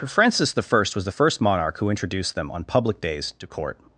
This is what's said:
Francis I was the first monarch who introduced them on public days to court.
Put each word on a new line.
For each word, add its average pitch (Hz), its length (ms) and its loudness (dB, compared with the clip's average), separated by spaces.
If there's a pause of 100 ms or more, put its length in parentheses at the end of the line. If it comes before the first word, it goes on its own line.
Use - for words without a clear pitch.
Francis 208 500 4
I 113 240 2
was 98 240 -2
the 98 60 -2
first 147 320 0
monarch 92 380 0
who 104 100 0
introduced 95 460 -2
them 78 160 -6
on 85 120 -8
public 113 380 2
days 76 380 -6
to - 80 -14
court. - 320 -8 (180)